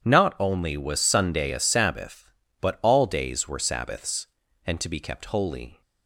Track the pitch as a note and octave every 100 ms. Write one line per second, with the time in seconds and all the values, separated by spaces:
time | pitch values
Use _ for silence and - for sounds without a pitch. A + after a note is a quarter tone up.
0 | A2+ D3+ G3 - G2 F#2+ E2+ D2 C#2+ D2
1 | - A2+ F2+ D#2 C#2 B1+ - A#2+ G#2 G#1+
2 | - - _ _ _ _ F#2 - A2 C3+
3 | A#2 D2 C2 B1 - C#2 - B1 B1 -
4 | - - - _ _ _ - E2 E2+ D#2+
5 | - C#2 - G#2+ F#2+ C2 A#1+ - _ _